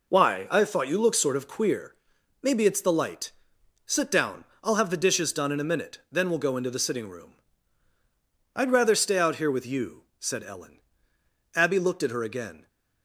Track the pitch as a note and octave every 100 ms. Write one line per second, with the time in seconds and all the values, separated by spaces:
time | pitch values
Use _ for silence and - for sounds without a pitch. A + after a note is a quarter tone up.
0 | _ F#3+ C#3+ F#2+ F#2+ F#3 G3+ F3+ C3+ F3+
1 | A3+ A3 D3+ C3+ B2+ - G#3+ A2 - _
2 | _ _ _ _ C4 A#3 G#3 F#3+ F#3+ D#3+
3 | A#2+ E2+ - - _ _ _ _ - -
4 | - F3+ A#2 F2+ - _ G#3 G#3+ G#3 F3
5 | F3+ E3+ D#3+ - C#3+ C#3+ D3 D#3+ - -
6 | _ D#3 F#3 D#3+ C#3 B2+ B2+ B2 - C3
7 | G#2 F2 D#2+ _ _ _ _ _ _ _
8 | _ _ _ _ _ - C4 B3 A3+ G#3
9 | - F#3+ E3 B2+ D3+ B2+ A#2+ C3+ G2 -
10 | _ _ - A#2+ G2+ F#2+ E2+ D2 _ _
11 | _ _ _ _ _ E3 E3+ G3 F3+ F3
12 | C#3 A#2+ A2+ B2 G#2+ D#2 B1+ _ _ _